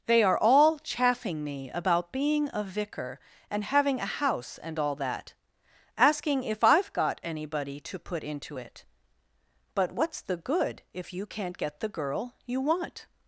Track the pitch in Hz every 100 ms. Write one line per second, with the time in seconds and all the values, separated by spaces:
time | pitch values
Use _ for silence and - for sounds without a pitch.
0 | - 233 202 180 220 269 311 311 - -
1 | 247 247 214 156 147 139 135 - 175 175
2 | 180 262 294 302 294 208 202 185 208 -
3 | 127 127 _ - _ 208 196 285 277 262
4 | 214 - 285 143 - - 165 160 147 143
5 | 135 113 - _ _ _ _ _ _ -
6 | 277 302 311 269 - 214 220 302 - -
7 | 156 - 165 156 151 151 143 143 - 185
8 | - 165 143 147 - 135 120 - - _
9 | _ _ _ _ _ _ _ - 180 202
10 | 320 - - 175 202 339 143 113 _ 185
11 | 175 180 208 - 185 175 151 _ 220 190
12 | 139 151 247 _ - 254 277 349 - -
13 | - _